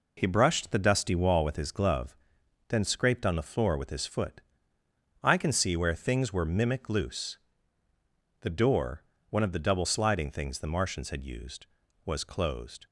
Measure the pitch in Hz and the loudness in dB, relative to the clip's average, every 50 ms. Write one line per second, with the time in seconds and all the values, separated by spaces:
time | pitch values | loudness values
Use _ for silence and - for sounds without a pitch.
0 | _ _ _ - - 95 90 104 123 151 - - - - - 107 90 107 101 - | _ _ _ -2 -2 0 4 4 4 4 4 -2 -4 -2 -4 2 4 4 4 4
1 | - - 92 85 90 92 90 82 78 76 - - 73 - - - 98 95 78 64 | 2 0 0 2 4 4 4 4 2 0 -2 -4 -6 -6 -4 0 0 0 0 0
2 | 62 - - _ _ _ _ _ _ _ _ _ _ _ - 110 98 - - - | -4 -8 -14 _ _ _ _ _ _ _ _ _ _ _ -2 0 0 0 -2 0
3 | - 127 123 - - 98 85 82 80 - - 120 113 98 78 69 69 - - 69 | 2 0 0 2 0 -2 -2 -2 -4 -4 -2 0 2 2 0 0 -4 -6 -6 -8
4 | - - - - 98 - - - _ _ _ _ _ _ _ _ _ _ _ _ | -8 -6 -4 -4 -4 -4 -6 -18 _ _ _ _ _ _ _ _ _ _ _ _
5 | _ _ _ _ - 135 165 185 - 165 123 - - 98 85 82 87 85 82 - | _ _ _ _ 2 2 2 4 2 0 0 2 2 2 2 2 2 0 0 0
6 | - - 127 131 131 120 - 92 82 80 85 101 117 120 131 127 - - 107 104 | -2 0 0 0 0 0 0 -2 0 2 2 2 2 0 0 -4 -4 -2 -2 -2
7 | 85 - - - - - - _ _ _ _ _ _ _ _ _ _ _ _ _ | -2 -2 -6 -8 -8 -10 -10 _ _ _ _ _ _ _ _ _ _ _ _ _
8 | _ _ _ _ _ _ _ _ - 107 82 80 113 135 127 87 65 62 65 - | _ _ _ _ _ _ _ _ -6 -6 2 4 4 4 4 2 2 -2 -6 -10
9 | _ _ _ _ _ _ - 104 110 95 85 85 76 104 98 90 87 - - - | _ _ _ _ _ _ 0 0 0 2 0 -2 0 2 2 2 2 0 0 2
10 | 107 110 104 85 76 69 - - 71 69 67 - - 76 80 90 95 90 - - | 2 2 2 2 0 -4 -4 -6 -6 -6 -6 -6 -6 -4 0 0 -2 -2 -4 -8
11 | 67 - 76 69 65 69 58 57 57 - - - - _ _ _ _ _ _ _ | -8 -6 -8 -8 -8 -10 -10 -10 -10 -12 -14 -16 -18 _ _ _ _ _ _ _
12 | _ - 80 73 - - - - 87 76 65 58 60 62 - - - _ | _ -4 -4 -4 -4 -8 -4 -2 -2 -2 -2 -4 -10 -14 -16 -20 -20 _